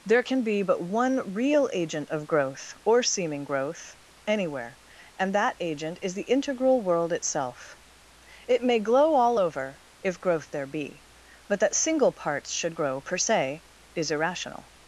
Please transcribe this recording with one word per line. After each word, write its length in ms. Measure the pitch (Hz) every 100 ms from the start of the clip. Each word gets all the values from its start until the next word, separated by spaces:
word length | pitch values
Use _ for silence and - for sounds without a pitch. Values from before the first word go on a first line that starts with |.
There 200 | 196 240
can 200 | 247 262
be 200 | 220 208
but 180 | 190 -
one 500 | 175 220 254 262 202
real 360 | 190 262 294 269
agent 360 | 185 165 156 143
of 160 | 156
growth, 500 | 151 160 135 135 - -
or 200 | 208 240
seeming 420 | - - 165 143
growth, 520 | 139 139 139 170 - - - -
anywhere, 540 | - 214 175 139 117 - - - - -
and 180 | 190
that 200 | 202 220 -
agent 400 | 170 147 156 180
is 140 | 190
the 80 | 185
integral 580 | - 262 277 247 262 262
world 320 | 190 170 170
itself. 640 | 170 - 156 127 - - - - - - - - - -
It 160 | 247
may 160 | 247 233
glow 340 | 208 254 311
all 240 | 285 240 233
over, 460 | 175 147 135 139 - -
if 160 | 190 175
growth 320 | 185 160 -
there 140 | 151 139
be, 380 | 151 139 - - - - - -
but 120 | 202
that 140 | 214
single 380 | - 311 320 214
parts 380 | - 165 143 -
should 260 | - 165
grow 260 | 165 147 135
per 160 | - 185
se 480 | - 214 135 151 - - - -
is 160 | 156
irrational. 560 | 151 165 180 - - - -